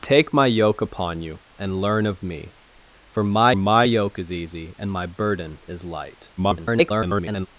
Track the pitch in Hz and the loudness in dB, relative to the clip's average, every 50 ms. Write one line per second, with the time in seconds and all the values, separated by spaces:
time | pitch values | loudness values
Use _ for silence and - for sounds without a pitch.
0 | - - 139 147 160 - - 143 135 127 113 110 107 107 107 - 107 98 - - | 2 4 4 4 4 4 4 4 4 4 4 4 4 4 4 2 -4 -6 -4 -4
1 | 92 85 85 82 82 80 78 92 _ _ _ - 101 98 95 95 98 104 107 110 | -4 -4 -4 -6 -8 -10 -12 -14 _ _ _ -10 -6 -4 -4 -2 0 0 0 0
2 | 107 107 98 - - 90 82 73 80 - _ _ _ _ _ - _ _ _ - | 0 -2 -2 -4 -8 -8 -8 -10 -12 -16 _ _ _ _ _ -20 _ _ _ -20
3 | _ _ - 110 107 101 101 107 117 123 127 98 98 101 110 117 120 120 117 110 | _ _ -4 -2 0 0 2 4 4 4 4 4 2 4 4 4 4 4 2 2
4 | 101 98 - - 90 82 90 85 85 82 85 82 80 85 90 - 104 101 95 90 | 0 -2 -4 -8 -8 -8 -6 -8 -8 -8 -10 -12 -12 -12 -12 -8 -8 -6 -6 -6
5 | 90 87 87 - 107 107 101 90 85 78 78 - - - 90 85 90 87 82 76 | -6 -8 -6 -4 -2 -2 -2 -2 -6 -12 -12 -16 -14 -14 -12 -12 -10 -10 -10 -10
6 | 71 69 - _ - - _ - 92 98 101 85 82 98 117 117 127 - 107 110 | -12 -14 -16 _ -20 -16 _ 0 0 0 0 0 -2 -2 2 2 2 2 2 -2
7 | 104 90 101 101 87 104 104 98 92 - _ | 0 0 -2 -2 -2 -4 -6 -6 -8 -8 _